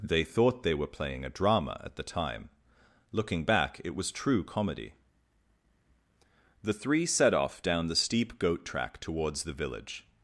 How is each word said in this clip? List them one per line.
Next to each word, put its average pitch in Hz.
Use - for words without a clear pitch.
They 82
thought 120
they 82
were 73
playing 67
a 65
drama 90
at -
the 73
time: 62
looking 101
back 80
it 85
was 92
true 117
comedy. 76
The 104
three 156
set 123
off 69
down 85
the 82
steep -
goat 85
track -
towards 78
the 76
village. 65